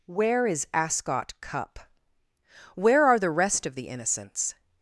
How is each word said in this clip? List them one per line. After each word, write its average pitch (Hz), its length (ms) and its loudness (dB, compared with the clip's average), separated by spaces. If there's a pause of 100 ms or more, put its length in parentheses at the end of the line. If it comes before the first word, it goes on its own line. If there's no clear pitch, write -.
"Where 226 400 0
is 160 260 -2
Ascot 160 680 -2
Cup?" - 400 -10 (960)
"Where 254 300 4
are 247 120 6
the 190 120 2
rest 175 360 0
of 135 100 -6
the 127 120 -10
Innocents?" 110 680 -8 (280)